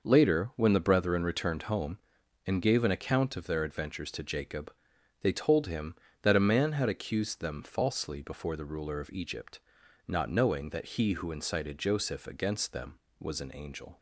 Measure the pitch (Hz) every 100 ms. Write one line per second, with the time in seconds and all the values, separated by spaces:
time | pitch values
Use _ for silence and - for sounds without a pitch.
0 | - 139 123 80 104 - 113 98 87 95
1 | 87 87 85 - 90 80 - 104 76 90
2 | _ _ _ _ - 95 107 117 117 92
3 | - 131 131 92 85 82 78 - 76 -
4 | 71 - 76 73 71 76 73 _ _ _
5 | _ _ 98 - - 156 147 80 78 -
6 | _ _ 104 101 101 117 151 147 120 95
7 | - 110 107 - 82 76 - - 127 -
8 | - 73 73 - 85 78 73 78 76 73
9 | 71 95 85 60 - - _ _ _ _
10 | - 85 62 90 127 71 76 - - -
11 | 107 87 87 76 - 85 73 71 98 101
12 | - 69 - - 95 107 - 65 62 -
13 | _ _ 78 71 67 57 73 - - -